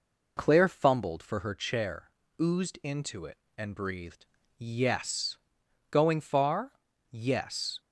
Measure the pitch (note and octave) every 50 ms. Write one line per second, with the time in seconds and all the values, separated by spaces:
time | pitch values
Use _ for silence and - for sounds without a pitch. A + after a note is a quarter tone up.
0 | _ _ _ _ _ _ _ - - - D3 E3+ F#3+ F3+ - _ - C#3 C3 B2+
1 | G#2 F2 D#2+ E2 - - F#2 F#2 G#2 G#2+ G2 - - - - A#2 G#2+ F#2+ D#2+ -
2 | - _ _ _ _ _ _ - D#3+ E3+ F3 F3+ F#3+ E3+ - - - C#3+ C#3+ D3
3 | C#3+ - - G2+ D#2+ C#2+ - _ _ _ _ - G#2+ G#2 G2 - G2+ F#2+ F#2+ F2+
4 | E2+ E2+ - _ - _ _ _ _ _ _ _ A#2 A#2 A#2 A#2 B2+ B2 B2+ C#3
5 | - - - - - - - _ _ _ _ _ _ _ _ _ _ _ - D3
6 | D#3 E3 D#3+ D#3 - - - C#3 C#3 C#3+ D#3 G3 B3 C#4 _ _ _ _ _ _
7 | _ _ - A2+ A2+ B2+ B2+ A2 - - - - - - - - _ _